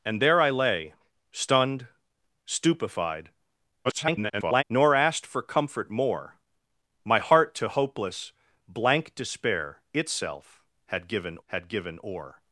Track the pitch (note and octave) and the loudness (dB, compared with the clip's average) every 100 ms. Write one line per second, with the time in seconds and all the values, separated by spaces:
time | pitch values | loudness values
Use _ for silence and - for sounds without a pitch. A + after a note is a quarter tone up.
0 | A2 A2 C#3 E3+ D3 C3 C3 F#2 D#2 _ | -4 2 4 4 4 2 0 0 -4 _
1 | _ _ _ - - C3 C3 C3+ B2 _ | _ _ _ -10 2 4 4 -2 -10 _
2 | _ _ _ _ - - E3 E3 G2+ - | _ _ _ _ -8 0 2 2 -2 -2
3 | E2 D#2+ E2 _ _ _ _ _ B2+ - | -4 -6 -12 _ _ _ _ _ -4 -2
4 | D#3 D#3+ G#2 G#2 E2+ B2 C#3+ B2 D3 C#3 | -2 -2 -4 -2 0 0 2 4 4 4
5 | D#3 D#3 - C3 - D#3 D3 - - A2 | 2 0 -8 -10 -2 -2 -2 -6 -6 -2
6 | C3 E2 C#2 _ _ _ _ _ _ _ | -2 -2 -8 _ _ _ _ _ _ _
7 | G#2+ A2 - D#3+ D#3 - A2 C#3+ C#3 - | 0 0 6 4 4 -2 -2 0 -2 -2
8 | G2 - - _ _ _ _ F#2 A#2+ D3 | -6 -6 -14 _ _ _ _ -2 2 2
9 | D#3 - B2 - A#2+ F2+ D2 - _ D3 | 0 -12 -10 -4 -2 -2 -4 -12 _ -4
10 | D#3+ - E2+ D2 _ _ _ _ _ F#2 | -4 -6 -6 -8 _ _ _ _ _ -8
11 | F2 G#2 F2 E2 _ F2+ F2 G#2+ E2+ E2 | -4 -6 -4 -10 _ -8 -4 -6 -6 -10
12 | G#2+ F2+ C#2 - _ | -10 -10 -12 -18 _